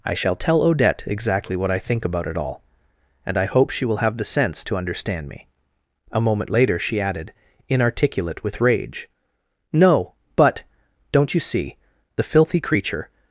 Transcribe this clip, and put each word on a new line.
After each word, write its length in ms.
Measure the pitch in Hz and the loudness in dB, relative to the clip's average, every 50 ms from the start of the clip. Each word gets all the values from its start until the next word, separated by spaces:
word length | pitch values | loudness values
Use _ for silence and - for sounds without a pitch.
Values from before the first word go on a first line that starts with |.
| _ | _
I 120 | - 92 | -4 -4
shall 200 | - - 95 90 | -2 -2 -2 -2
tell 280 | - - - 165 165 - | 0 0 2 2 4 4
Odette 400 | 165 165 143 123 98 - - - | 2 2 4 2 2 0 -2 -4
exactly 500 | - 104 101 - 113 95 101 - - 95 | -6 -6 -2 -2 -2 -2 -2 -2 -4 -4
what 140 | 90 95 95 | -2 -2 -2
I 80 | 95 | -2
think 260 | 92 - - 120 113 - | -2 -2 -4 -4 -2 -2
about 200 | 87 87 87 82 | -4 -4 -4 -4
it 100 | 82 82 | -4 -4
all, 280 | 85 76 65 - - _ _ _ _ _ _ _ _ _ _ _ _ _ | -4 -6 -6 -8 -10 _ _ _ _ _ _ _ _ _ _ _ _ _
and 140 | - 90 | -4 -2
I 80 | 95 95 | -2 -2
hope 240 | 95 - 127 135 - | 0 2 2 2 2
she 160 | - - 135 | 0 -6 -2
will 120 | 113 107 | -2 -2
have 200 | - 120 110 110 | 0 0 -2 -2
the 80 | 117 107 | -2 -6
sense 380 | - - 147 131 92 - - - | -2 -2 0 0 -2 -4 -8 -6
to 120 | - 107 | -6 -4
understand 540 | 92 90 90 85 - - 107 95 82 73 67 | -4 -4 -4 -6 -6 -4 -6 -6 -6 -8 -12
me." 180 | - - - _ _ _ _ _ _ _ _ _ _ _ _ _ | -14 -16 -20 _ _ _ _ _ _ _ _ _ _ _ _ _
A 80 | - - | -4 0
moment 300 | 117 113 107 104 - - | 0 0 0 0 -2 0
later 300 | 98 117 127 110 90 85 | 2 4 4 4 2 -2
she 200 | - - 113 104 | -2 -4 -2 -2
added, 320 | 98 98 92 82 80 - _ _ _ _ _ _ _ _ | -2 -2 -4 -6 -10 -12 _ _ _ _ _ _ _ _
inarticulate 720 | 131 127 120 117 - - - 139 - - 87 85 - - - | 0 2 2 0 2 0 -2 0 0 -2 -4 -4 -6 -4 -6
with 160 | 104 - - | -8 -2 2
rage: 480 | 117 123 117 98 - - - - - _ _ _ _ _ _ _ _ _ _ _ _ _ | 2 2 2 2 -2 -8 -12 -14 -16 _ _ _ _ _ _ _ _ _ _ _ _ _
"No, 420 | - 156 180 185 160 113 90 - _ _ _ _ _ | 4 6 6 6 6 4 2 -4 _ _ _ _ _
but, 280 | - 156 131 - - - _ _ _ _ _ _ _ _ _ | 4 4 4 4 0 -18 _ _ _ _ _ _ _ _ _
don't 240 | - 139 147 147 - | 2 2 2 2 0
you 40 | 170 | -2
see, 380 | - - - 104 73 64 - _ _ _ _ _ _ _ _ | -2 0 -2 -2 -4 -4 -12 _ _ _ _ _ _ _ _
the 80 | - 107 | -6 -6
filthy 360 | - - 156 160 - - 170 | 4 4 4 4 6 2 -2
creature..." 500 | - - - 104 - - - 78 78 _ _ _ _ _ | 0 0 -2 -2 -2 -4 -6 -6 -8 _ _ _ _ _